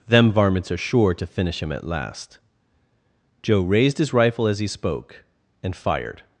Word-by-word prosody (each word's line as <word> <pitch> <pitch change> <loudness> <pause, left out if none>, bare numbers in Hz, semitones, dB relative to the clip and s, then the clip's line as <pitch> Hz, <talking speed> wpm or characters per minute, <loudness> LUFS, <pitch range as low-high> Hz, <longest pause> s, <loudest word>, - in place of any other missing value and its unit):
"Them 115 -1 +7
varmints 95 -4 +2
are 90 - -2
sure 105 -1 +2
to 90 +1 -8
finish 85 -2 -4
him 80 -3 -6
at 70 - -7
last." - - -8 1.0
Joe 105 -3 +3
raised 110 +10 +3
his 155 -6 -1
rifle 115 -1 +3
as 105 -1 -1
he 105 - -2
spoke, 100 - -7 0.4
and - - -5
fired. - - -4
105 Hz, 170 wpm, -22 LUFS, 90-115 Hz, 1.0 s, Them